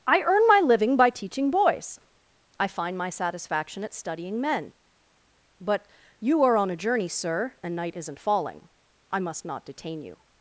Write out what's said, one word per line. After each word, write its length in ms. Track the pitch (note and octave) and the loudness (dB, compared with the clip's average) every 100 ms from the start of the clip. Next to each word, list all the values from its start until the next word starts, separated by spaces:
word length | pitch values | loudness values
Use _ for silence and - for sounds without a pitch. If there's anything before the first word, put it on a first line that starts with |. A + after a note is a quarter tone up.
| - | 2
I 140 | E4 | 2
earn 260 | - G4+ A4+ | 4 4 6
my 140 | G4+ | 6
living 320 | D#4 A3+ G#3+ | 6 4 4
by 140 | C4+ B3+ | 6 4
teaching 420 | - G3 - C#4 | 4 -8 -2 0
boys. 480 | F4 G4 - - - _ _ _ _ _ _ | 4 2 2 -10 -18 _ _ _ _ _ _
I 80 | F#3+ | -6
find 300 | - F3 F#3 | -4 -6 -4
my 120 | F3+ | -6
satisfaction 760 | - F3 F3 - D#3 D#3 - | -4 -6 -6 -4 -4 -4 -10
at 100 | G#3 | -10
studying 480 | - F3 E3 F3 A3 | -10 -10 -8 -6 -4
men. 320 | C#4+ B3+ B2+ _ _ _ _ _ _ _ _ _ | -2 -4 -6 _ _ _ _ _ _ _ _ _
But 260 | F#3 G3+ _ _ _ _ | -2 -2 _ _ _ _
you 220 | A3 D#4+ | 0 4
are 140 | B3+ A3+ | 4 4
on 140 | F#3+ | 2
a 60 | E3+ | -2
journey, 320 | G3+ A#3+ F3 | -2 -2 -2
sir, 440 | - E3+ E3 B3 _ | -4 -4 -4 -4 _
and 120 | F3 | -8
night 200 | F3 E3+ | -6 -6
isn't 240 | F3 D#3+ C#3 | -8 -12 -6
falling. 500 | - G#3 C#3+ D2+ - _ _ _ _ | -2 0 -2 -10 -20 _ _ _ _
I 80 | F#3+ | -4
must 260 | F3+ D#3 | -4 -8
not 200 | F3 C#3 | -8 -10
detain 380 | - - E3 D#3+ | -10 -12 -10 -10
you. 140 | A2+ D#2+ _ _ | -12 -18 _ _